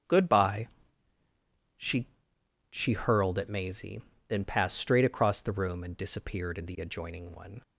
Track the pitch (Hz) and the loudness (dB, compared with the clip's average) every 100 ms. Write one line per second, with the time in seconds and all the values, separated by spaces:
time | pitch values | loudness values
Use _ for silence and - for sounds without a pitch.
0 | _ 180 185 104 95 101 117 _ _ _ | _ 4 6 6 6 2 -8 _ _ _
1 | _ _ _ _ _ _ _ _ - 131 | _ _ _ _ _ _ _ _ -4 -4
2 | 120 _ _ _ _ _ _ - - 107 | -4 _ _ _ _ _ _ -4 -2 0
3 | - 110 95 90 - 101 92 92 95 107 | 2 4 2 0 -4 -4 -4 -6 -8 -12
4 | - _ _ 104 98 110 98 - - 127 | -16 _ _ -4 0 0 2 0 4 4
5 | 127 - 107 104 - 98 92 90 87 87 | 4 4 2 2 -4 -2 -2 -4 -8 -8
6 | 95 - - 95 87 87 87 87 82 - | -4 -4 -4 -6 -6 -6 -8 -8 -8 -8
7 | 85 87 87 82 92 107 _ | -8 -10 -12 -14 -14 -16 _